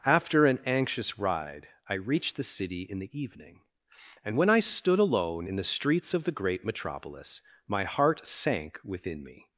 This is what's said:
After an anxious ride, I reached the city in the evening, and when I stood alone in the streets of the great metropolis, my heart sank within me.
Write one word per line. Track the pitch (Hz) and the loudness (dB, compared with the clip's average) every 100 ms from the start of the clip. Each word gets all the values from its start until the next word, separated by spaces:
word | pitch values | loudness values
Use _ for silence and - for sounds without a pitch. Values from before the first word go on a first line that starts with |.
After | 135 165 - 156 147 | 6 4 4 4 6
an | 127 | 4
anxious | - 131 131 - - - | 0 0 0 -2 -6 -2
ride, | 101 85 73 73 - _ - | 0 0 -4 -12 -18 _ -8
I | |
reached | 98 98 147 - | -6 0 0 -2
the | - | -4
city | - - 92 90 92 | -4 -2 -4 -4 -6
in | 98 | -8
the | 95 | -6
evening, | 147 127 - 80 85 _ _ _ - - - | -8 -8 -10 -20 -20 _ _ _ -20 -20 -10
and | 104 | -2
when | 113 185 | 2 4
I | 226 | 4
stood | - - 185 185 | 2 0 2 4
alone | 208 110 85 82 | 4 4 2 -2
in | 87 95 | -2 -2
the | |
streets | 90 - 143 170 - | -2 -2 0 0 0
of | 180 | 0
the | 160 | -2
great | 147 95 92 | -2 -2 0
metropolis, | 107 - 80 73 76 71 - - _ _ - | -4 -6 -6 -8 -10 -10 -8 -8 _ _ -4
my | 101 | -4
heart | 95 - 147 156 | -2 2 2 2
sank | - - 151 101 78 - | 0 0 2 -2 -4 -14
within | - 92 92 78 | -10 -8 -6 -8
me. | 67 - - | -12 -18 -20